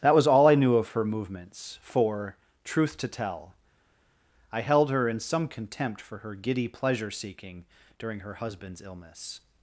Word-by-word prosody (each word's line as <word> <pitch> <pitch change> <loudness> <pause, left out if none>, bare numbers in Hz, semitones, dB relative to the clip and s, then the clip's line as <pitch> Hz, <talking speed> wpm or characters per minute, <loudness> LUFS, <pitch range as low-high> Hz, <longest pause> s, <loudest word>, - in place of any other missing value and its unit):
That 145 +1 +6
was 150 -2 +7
all 140 0 +8
I 150 - +9
knew 130 -4 +5
of 110 - -1
her 115 -2 -2
movements, 95 -4 -8
for, 105 -2 -1 0.3
truth 155 -2 -1
to - - -5
tell, - - -8 1.0
I 115 +1 -4
held 145 +3 +4
her 125 -3 +1
in 115 -1 -4
some 160 +6 -2
contempt 110 0 -7
for 105 - -14
her 105 -2 -12
giddy 120 +4 -3
pleasure 120 -6 -3
seeking 95 -4 -12 0.3
during 110 -3 -8
her 105 -1 -12
husband's 100 -5 -11
illness. 90 -4 -14
110 Hz, 170 wpm, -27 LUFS, 100-130 Hz, 1.0 s, I